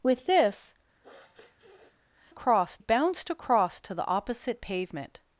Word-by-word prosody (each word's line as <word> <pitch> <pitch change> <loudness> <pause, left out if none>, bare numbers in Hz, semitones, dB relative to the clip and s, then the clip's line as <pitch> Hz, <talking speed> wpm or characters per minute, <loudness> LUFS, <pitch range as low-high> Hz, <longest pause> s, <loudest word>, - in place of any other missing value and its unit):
With 255 0 +2
this, 335 - +3 1.5
across 215 -8 +1
bounced 265 - 0
across 230 - +1
to 190 - -10
the - - -4
opposite 235 +5 -3
pavement. 185 -7 -7
230 Hz, 100 wpm, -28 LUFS, 190-255 Hz, 1.5 s, this